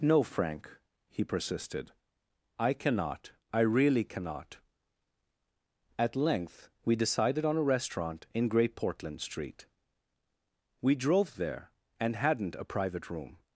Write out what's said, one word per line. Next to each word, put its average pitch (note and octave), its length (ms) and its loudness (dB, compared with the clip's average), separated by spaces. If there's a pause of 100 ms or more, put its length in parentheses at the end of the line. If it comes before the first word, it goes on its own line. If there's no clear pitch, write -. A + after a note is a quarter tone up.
"No, D3+ 200 6
Frank," D#2+ 560 -4 (300)
he - 140 -4
persisted, - 680 -4 (640)
"I A#2+ 160 0
cannot, F#2+ 600 -2 (200)
I A2+ 60 2
really A#2+ 440 4
cannot." D#2+ 540 -8 (1400)
At A#2 160 0
length C3 540 -2 (140)
we A#2 120 4
decided A#2+ 500 0
on D#3 100 0
a D#3+ 60 0
restaurant G#2+ 720 -2
in A#2 140 0
Great A#2 280 2
Portland D#2+ 460 -6
Street. - 460 -10 (1120)
We C3+ 140 4
drove D#3 400 2
there D#2+ 360 -6 (280)
and A#2 160 0
hadn't A2+ 400 0
a - 100 -8
private F2+ 460 -4
room. D#2 260 -8 (180)